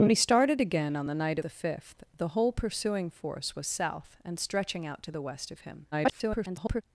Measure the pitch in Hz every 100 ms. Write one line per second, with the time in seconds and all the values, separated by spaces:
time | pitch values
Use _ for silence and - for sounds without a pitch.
0 | 208 220 - 240 277 277 208 160 147 147
1 | 143 156 156 156 160 - 170 147 - -
2 | - - 170 208 240 240 220 - 214 202
3 | 175 - 156 - - - 147 - 165 156
4 | - - 180 170 - 196 190 175 156 147
5 | - 156 139 135 - - - 160 147 151
6 | 160 - 220 214 190 180 214 233 _